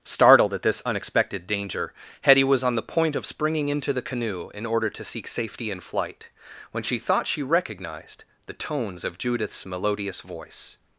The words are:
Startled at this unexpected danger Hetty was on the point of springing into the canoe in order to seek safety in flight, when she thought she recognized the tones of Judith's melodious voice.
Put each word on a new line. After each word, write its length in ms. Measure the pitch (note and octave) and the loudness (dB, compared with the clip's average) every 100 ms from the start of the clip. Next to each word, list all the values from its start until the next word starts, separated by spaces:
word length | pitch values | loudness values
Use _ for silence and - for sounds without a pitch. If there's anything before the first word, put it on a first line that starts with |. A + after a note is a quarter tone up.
Startled 500 | - - B2+ C3 G#2 | -6 6 10 10 6
at 100 | F#2+ | 2
this 180 | A2+ - B2 | 0 0 -2
unexpected 600 | G#2 - A#2+ A2 G2 F2+ | -2 0 0 0 -4 -4
danger 480 | G2+ G2+ F#2 E2 - - - | -4 -4 -4 -6 -8 -20 0
Hetty 220 | - C3+ | 6 6
was 200 | C3+ C3 | 6 4
on 120 | B2 A#2 | 2 0
the 60 | |
point 360 | - - D#3+ C#3+ | -2 0 0 0
of 80 | - | -4
springing 420 | - D3+ D#3+ D3 | -2 -2 0 0
into 240 | D3 C#3 | -2 0
the 100 | C3 | -2
canoe 480 | - A#2+ A2+ F#2 F2+ | -2 -4 -2 -4 -6
in 120 | G#2 A2+ | -8 0
order 240 | A2+ A2 | 0 0
to 140 | - | -4
seek 240 | G#2+ A#2 - | -6 -6 -4
safety 440 | - A2+ - A2 | -4 -6 -6 -6
in 100 | F#2 | -6
flight, 480 | - G#2 F2 - - _ - - - | -4 -2 -2 -8 -20 _ -20 -20 -8
when 120 | A#2 | -6
she 160 | A2 A#2+ | -2 -2
thought 280 | - G3 - | 2 0 0
she 160 | - | -4
recognized 800 | C3+ E3+ F3+ F#2+ F2 D#2 - - - _ - | 2 2 0 -10 -8 -10 -12 -18 -20 _ -14
the 80 | |
tones 500 | - - D3+ A2 F2+ | -10 -4 -2 -2 -4
of 140 | F#2 E2+ | -6 -4
Judith's 480 | B2 A#2+ G#2+ - F#2+ | -2 -2 -2 -4 -6
melodious 560 | F2+ G2+ G#2 G2 - | -2 0 0 -4 -6
voice. 560 | F#2 E2+ D#2 - - - _ | -8 -10 -10 -10 -10 -12 _